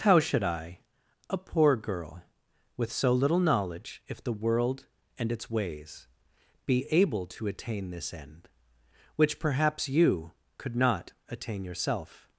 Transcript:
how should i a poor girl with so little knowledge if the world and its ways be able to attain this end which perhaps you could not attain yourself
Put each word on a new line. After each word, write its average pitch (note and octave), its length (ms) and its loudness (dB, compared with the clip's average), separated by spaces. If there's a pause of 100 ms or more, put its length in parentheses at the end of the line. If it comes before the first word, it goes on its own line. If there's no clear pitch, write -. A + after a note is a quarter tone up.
how F#3+ 180 6
should B2+ 240 0
i E2+ 360 -4 (500)
a F#3+ 80 -2
poor D#3 380 4
girl F2 480 -6 (540)
with A#2 160 -2
so B2+ 180 2
little C#3 300 4
knowledge G2+ 680 0
if - 160 -8
the A2 160 -4
world A#2+ 460 0 (320)
and A2+ 140 -2
its - 180 -6
ways F2 560 -4 (640)
be C3 240 2
able D3 340 2
to G#2+ 220 -6
attain G2 420 -4
this F2 240 -8
end D2+ 340 -14 (680)
which - 240 2
perhaps D3+ 500 0
you A#2 440 2 (240)
could A#2 180 -8
not A#2+ 380 0 (160)
attain A2 340 -6
yourself F2+ 640 -6 (120)